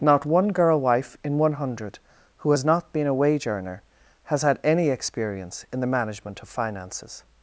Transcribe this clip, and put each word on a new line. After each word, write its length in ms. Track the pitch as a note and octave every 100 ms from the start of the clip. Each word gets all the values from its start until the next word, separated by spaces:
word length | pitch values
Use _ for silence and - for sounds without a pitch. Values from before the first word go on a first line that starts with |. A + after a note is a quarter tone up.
Not 220 | D3+ C#3+
one 220 | D3 E3+ G#3
girl 320 | F#3 E3+ D#3
wife 360 | C3 B2 - -
in 140 | D3 D3
one 160 | D#3
hundred, 460 | C#3+ C#3 A2+ G#2+ - _ _ _ _
who 160 | D3+
has 120 | C#3+
not 300 | C#3 E3+ -
been 120 | D3+
a 80 | C#3+
wage 340 | C3 C#3+ D3+ B2
earner, 360 | G#2 F#2 F#2 _ _ _ _
has 200 | - D3
had 140 | D3 B2+
any 280 | D3+ E3 D#3+
experience 720 | B2+ - - A2 G2 F2+ - -
in 80 | B2+
the 60 | B2+
management 540 | B2+ A2 G#2 G#2 G2
of 60 | -
finances. 800 | - A2+ G2+ F#2 - - - _ _